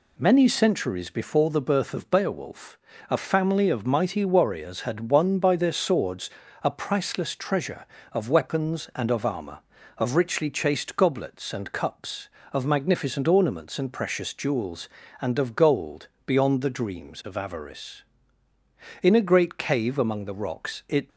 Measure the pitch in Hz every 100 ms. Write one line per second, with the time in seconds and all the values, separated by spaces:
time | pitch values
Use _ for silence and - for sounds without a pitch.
0 | _ - 139 269 262 - 220 196 135 92
1 | 87 117 - 151 156 151 135 139 131 120
2 | - 185 185 78 69 - - - _ -
3 | - 127 - 190 190 196 196 120 113 143
4 | 180 208 196 180 123 85 80 90 117 107
5 | 113 143 185 196 185 180 175 - - 175
6 | 95 95 - - - - 147 - - 202
7 | - - 160 - - 190 - - - -
8 | - 123 110 156 151 160 156 160 - -
9 | 117 117 107 87 73 71 _ _ - -
10 | 117 143 170 - 151 - 151 143 - -
11 | 185 127 82 _ - 107 98 - 147 _
12 | - - - _ - 139 131 147 147 175
13 | 139 143 139 190 170 87 76 - 135 -
14 | 104 - 95 - 135 139 98 85 - -
15 | - - 127 123 127 110 156 117 78 73
16 | - _ - 131 135 135 139 123 110 87
17 | 71 71 104 95 98 85 71 - - -
18 | _ _ _ _ _ _ _ _ - -
19 | 185 220 185 180 175 - - 135 113 139
20 | 113 107 101 98 98 - - - _ 143
21 | 135